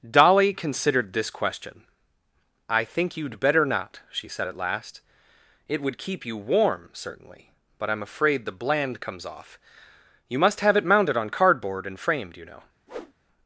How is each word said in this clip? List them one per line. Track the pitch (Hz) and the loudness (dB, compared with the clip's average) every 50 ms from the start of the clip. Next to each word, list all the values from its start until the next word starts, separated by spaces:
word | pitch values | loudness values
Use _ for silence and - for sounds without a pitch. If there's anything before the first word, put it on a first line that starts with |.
| - 117 | -16 4
Dolly | 113 143 151 175 190 196 196 202 | 8 8 10 10 8 8 6 4
considered | 196 - - 156 131 - - 151 131 127 113 95 92 | 0 -2 -6 -6 -4 0 0 2 2 2 -2 0 -2
this | 113 110 - | -4 -4 -4
question. | - - 107 95 - - - - - - _ _ _ _ _ _ _ _ _ _ _ _ _ _ _ _ _ | -6 -4 -4 -4 -4 -6 -14 -16 -18 -18 _ _ _ _ _ _ _ _ _ _ _ _ _ _ _ _ _
'I | - 113 113 113 | 0 0 0 0
think | - - 170 180 175 - | 0 -2 -2 -2 -2 -4
you'd | 160 156 135 113 101 | -8 -8 -8 -6 0
better | - 139 151 160 151 | 0 2 4 4 2
not,' | 139 120 95 92 - - - - _ | 2 0 -2 -4 -6 -16 -20 -20 _
she | - - - | -12 -12 -12
said | 87 - - 98 | -10 -8 -6 -6
at | 90 80 | -6 -6
last: | 82 90 90 98 113 - - - - _ _ _ _ _ _ _ _ _ _ _ _ _ | -6 -4 -4 -4 -6 -8 -14 -20 -20 _ _ _ _ _ _ _ _ _ _ _ _ _
'it | - 147 151 | -6 -6 -2
would | 143 139 127 | -2 -4 -4
keep | - - - 190 - - | -4 -8 -8 -8 -6 -6
you | 117 113 | -8 -8
warm | 107 101 113 156 208 220 165 98 87 82 - _ | -8 -2 0 2 4 4 2 0 -2 -8 -18 _
certainly, | - - 92 73 - - - - - _ _ _ _ _ _ _ _ | -12 -12 -12 -12 -12 -18 -20 -20 -20 _ _ _ _ _ _ _ _
but | 107 104 | -4 -4
I'm | 107 107 | -2 -4
afraid | 104 - - - 151 151 147 131 110 | -6 -10 -4 0 2 2 2 0 -4
the | 104 95 | -8 -10
bland | 90 117 135 151 151 143 131 120 - | -6 -2 -2 0 0 0 -4 -6 -8
comes | - - 98 87 85 | -10 -10 -10 -10 -12
off | 90 80 - - - - _ _ _ - - - - - _ _ _ _ _ _ _ | -12 -14 -14 -18 -20 -20 _ _ _ -20 -20 -20 -20 -20 _ _ _ _ _ _ _
you | 123 135 | 0 2
must | 170 208 202 - | 2 2 2 2
have | 202 208 185 | 2 4 4
it | 208 - | 4 4
mounted | 170 196 214 196 156 123 | 4 4 4 4 2 0
on | 117 107 104 | -2 -2 -4
cardboard | - - 185 185 170 127 104 98 98 95 92 | 0 2 4 4 4 2 -2 -6 -6 -6 -8
and | 98 95 - | -8 -12 -6
framed, | - - 160 139 104 87 82 | -4 -2 -2 -2 -6 -10 -14
you | 90 82 | -18 -18
know.' | 82 - - - _ _ _ _ _ - - - _ _ _ _ _ _ _ _ | -18 -18 -20 -20 _ _ _ _ _ -14 -14 -14 _ _ _ _ _ _ _ _